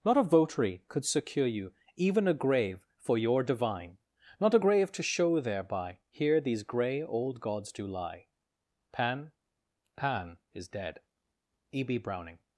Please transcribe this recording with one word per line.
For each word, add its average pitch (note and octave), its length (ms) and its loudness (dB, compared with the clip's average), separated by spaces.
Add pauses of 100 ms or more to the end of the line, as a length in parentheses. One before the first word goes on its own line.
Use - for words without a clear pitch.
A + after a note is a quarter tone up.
Not A#3+ 120 4
a C#4 60 4
votary D3+ 640 4
could - 180 -4
secure C#3+ 420 0
you G#2 260 -4 (220)
Even F#3+ 320 2
a F3 60 4
grave B2+ 520 0 (120)
for A#2+ 200 0
your A#2+ 260 2
Divine! A2 540 -2 (420)
Not G#3+ 160 4
a A3+ 40 8
grave G3 360 4
to D#3+ 100 -8
show E3+ 380 2
thereby, F#2+ 580 -4 (100)
'Here D3+ 300 0
these A#2 240 -2
grey B2+ 400 -2
old A#2+ 380 -4
gods G#2 320 -6
do G#2 140 -6
lie,' F2 400 -8 (680)
Pan, C3 400 -4 (640)
Pan F#2+ 400 -4 (160)
is F#2 160 -12
dead." F#2 320 -10 (720)
E C3+ 100 -4
B B2 140 -2
Browning. F2+ 420 -8 (180)